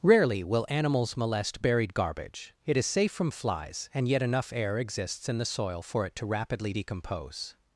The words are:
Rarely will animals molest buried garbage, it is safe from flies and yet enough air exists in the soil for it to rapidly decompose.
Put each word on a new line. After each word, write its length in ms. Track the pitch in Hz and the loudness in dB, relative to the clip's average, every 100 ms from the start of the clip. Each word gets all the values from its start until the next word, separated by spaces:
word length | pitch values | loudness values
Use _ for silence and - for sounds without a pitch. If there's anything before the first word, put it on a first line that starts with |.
Rarely 400 | 175 226 143 101 | 8 8 8 2
will 220 | 87 117 110 | 0 0 2
animals 480 | 143 151 135 117 | 0 2 2 0
molest 460 | - 113 107 101 - | -2 -2 0 -2 0
buried 320 | 127 120 107 | 2 2 2
garbage, 600 | 101 87 76 - - - _ | 0 -2 -2 -10 -14 -16 _
it 100 | - | 0
is 120 | 131 - | 0 2
safe 240 | 196 202 | 2 0
from 180 | - 170 | 0 -2
flies 580 | - 117 85 76 - - | 0 -2 -2 -6 -10 -6
and 140 | 139 123 | -2 2
yet 160 | 135 | 2
enough 280 | 123 127 - | 2 0 0
air 280 | 120 104 107 | -4 -2 -2
exists 500 | 117 - 90 - - | -2 -4 -6 -6 -4
in 80 | 117 | -2
the 80 | |
soil 380 | 113 - 101 87 | -2 -2 -2 -4
for 240 | - 120 92 | -4 -2 -2
it 80 | |
to 100 | - | -4
rapidly 480 | 104 92 92 107 107 | -4 -4 -2 -4 -2
decompose. 880 | 101 - 92 - 90 65 - - - _ | -4 -4 -8 -6 -8 -8 -12 -12 -14 _